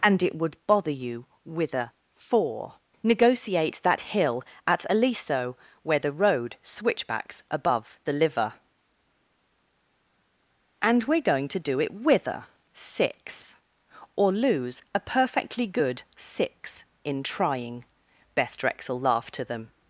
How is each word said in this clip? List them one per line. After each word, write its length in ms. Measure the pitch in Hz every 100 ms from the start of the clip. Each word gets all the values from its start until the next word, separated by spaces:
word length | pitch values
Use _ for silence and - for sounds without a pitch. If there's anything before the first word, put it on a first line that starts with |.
"And 200 | 208 190
it 120 | 180
would 220 | 160 160 - -
bother 240 | 208 165
you 340 | 139 123 117 127 _
with 280 | - 165 160
a 200 | 135 120 _ _
Four 640 | _ - 233 151 110 - - _ _
negotiate 800 | 220 233 240 254 - 175 160 -
that 180 | 180 -
hill 420 | - 208 147 120 - - -
at 200 | 175 -
Aliso 680 | 214 254 233 - 135 123 127 - _
where 180 | - 147
the 120 | 143
road 440 | 147 202 143 117 -
switchbacks 840 | - - 220 - - 113 - - _
above 480 | 151 - 117 - -
the 80 | -
liver." 420 | 143 156 127 110 - _ _ _ _ _ _ _ _ _ _ _ _ _ _ _ _ _ _ _ _ _ _
"And 220 | 214 240
we're 160 | 226 320
going 280 | 247 135 139
to 100 | 190
do 200 | 151 135
it 120 | 156
with 340 | 196 269 240 123
a 220 | - - _ _
Six 840 | - - - 165 - - - - - _ _ _ - - -
or 160 | 196
lose 500 | 196 262 160 123 - _
a 60 | 202
perfectly 680 | - 262 262 - - - 226
good 360 | - 135 127 - -
Six 680 | - - - _ - - - _
in 180 | - 139
trying," 640 | 135 - 170 131 120 120 - _ _ _ _
Beth 220 | - 123 -
Drexel 440 | 131 - - 123
laughed 340 | 131 117 - -
to 80 |
them. 280 | 123 117 113 _